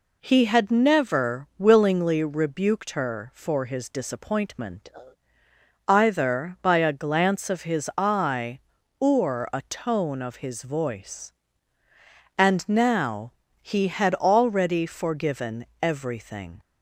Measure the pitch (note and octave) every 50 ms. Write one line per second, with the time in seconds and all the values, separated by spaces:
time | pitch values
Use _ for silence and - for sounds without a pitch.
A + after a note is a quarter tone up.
0 | _ _ _ _ - - C4 C4 A#3+ G#3 A3 A#3+ G#3+ - A#3 A#3 B3+ C#4+ D#4 D#4
1 | C4+ - E3 C#3 B2+ A#2+ A#2+ C3 C#3+ _ _ - F#3+ G#3+ A3+ A3 G#3 G3 F#3 F3+
2 | F3 E3+ D#3+ D#3 D#3 D3+ C#3+ D3+ D#3+ D3 C#3 - F#3+ G3+ A3 G#3+ - - - D#3
3 | C3 B2 A2+ G#2+ G#2 B2+ _ - - - D#3 C#3 C3 A#2 C3+ B2+ A#2+ - - C3+
4 | A#2+ - - - - - G#3+ G#3+ G#3 - - - A#2+ G2 E2+ F#2+ _ - _ -
5 | B2 C3 _ _ _ _ _ _ _ _ _ _ _ _ _ _ _ - G3 G3+
6 | A3 A3+ F#3+ F3 C3+ B2+ B2 B2 D3+ F3+ F3+ _ - F#3 F3 E3 E3 D#3 C#3+ C3+
7 | - D3 D3+ D#3+ F3 F#3+ G3+ - - - F#3+ E3+ - E3 E3 D#3 - - - -
8 | G3 G#3 G#3 G3+ F3+ C#3+ C3 B2 A#2 A#2 B2+ - _ _ _ _ _ _ _ _
9 | C4+ C#4 C#4+ B3+ G3 C#3+ B2+ A#2+ A#2+ - - C3+ - _ - - - A#3+ A#3 G#3
10 | F3+ D3+ C#3 C3 B2+ B2 A#2+ - - C3+ B2 - - B2 C#3+ D#3+ E3 C#3 A2 F#2+
11 | G2 - - - - - _ _ _ _ _ _ _ _ _ _ _ _ _ _
12 | _ - - - _ _ _ - F#3+ G3 F#3+ F3 - - G#3 A3 A#3+ B3 A#3 G3
13 | D3 A#2+ G#2+ G#2 A2 B2 _ _ _ _ _ _ _ - - G3+ G3 F3+ - -
14 | G#3+ F#3 F3+ - - F#3 G3+ A3+ B3 A#3+ G3+ G3 F3+ E3+ F3 E3+ E3 D#3+ - -
15 | - E3 D#3+ C#3+ E3 D3+ C#3 - B2+ A#2 A2 A#2 A#2+ _ _ _ - E3 D#3 C#3
16 | C3+ B2 A#2+ A2 - - G#2+ G2+ F#2+ E2+ E2+ G#2 _ _ _ _